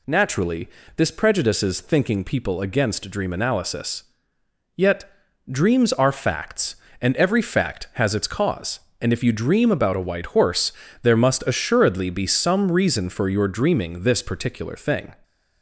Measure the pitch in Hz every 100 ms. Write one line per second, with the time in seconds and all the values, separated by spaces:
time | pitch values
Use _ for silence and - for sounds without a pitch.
0 | - 165 202 - 87 85 90 - - -
1 | 160 - 220 196 117 101 98 87 - 156
2 | 123 101 95 135 107 90 98 131 131 92
3 | 98 101 92 87 123 107 82 - - -
4 | _ _ _ _ _ _ _ - 190 196
5 | - _ _ _ - 135 190 254 233 -
6 | 135 - - 76 - - - - _ -
7 | 123 131 180 233 - - 85 - - -
8 | 110 104 - - 202 - - - _ _
9 | 120 117 120 110 120 208 240 165 104 95
10 | 90 87 - 220 117 - - - - -
11 | 120 113 123 - - 123 - 240 220 95
12 | 92 90 92 - 170 190 196 175 190 113
13 | 90 - 95 98 101 92 147 151 85 87
14 | 104 120 - 104 123 - 80 80 - 127
15 | - - _ _ _ _